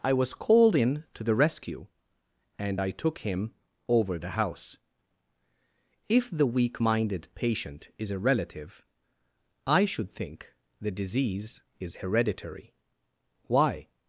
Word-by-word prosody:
I 135 - +3
was 130 -1 +1
called 225 -2 +7
in 145 +3 +2
to - - -9
the 110 -1 +2
rescue, 150 +7 +1 0.7
and 100 -1 -2
I 95 0 0
took 160 +9 -2
him 105 +2 -4 0.3
over 110 -7 +3
the 90 +3 -8
house. 110 -5 -3 1.3
If 245 +2 +4
the 150 -4 +3
weak 120 -1 0
minded 110 -6 +1
patient 110 -12 -3
is 110 -2 -6
a 95 - -3
relative, 95 - -1 0.8
I 195 - +6
should 110 - -3
think - - -10 0.3
the 105 0 -3
disease 105 +2 -2 0.2
is 90 -3 -8
hereditary." 105 +1 -2 0.7
"Why?" - - +2
110 Hz, 130 wpm, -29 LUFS, 95-130 Hz, 1.3 s, called